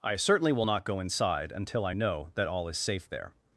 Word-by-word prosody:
I -, -, 0 dB
certainly 195 Hz, -6 st, +5 dB
will 115 Hz, -5 st, +2 dB
not 105 Hz, -3 st, +1 dB
go 100 Hz, -3 st, -2 dB
inside 90 Hz, -1 st, 0 dB
until 100 Hz, +3 st, -3 dB
I 90 Hz, -, -1 dB
know 95 Hz, -6 st, -2 dB
that -, -, +1 dB
all 90 Hz, -2 st, -3 dB
is 85 Hz, 0 st, -4 dB
safe 95 Hz, -2 st, -2 dB
there." -, -, -9 dB
100 Hz, 235 wpm, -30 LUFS, 90-110 Hz, -, certainly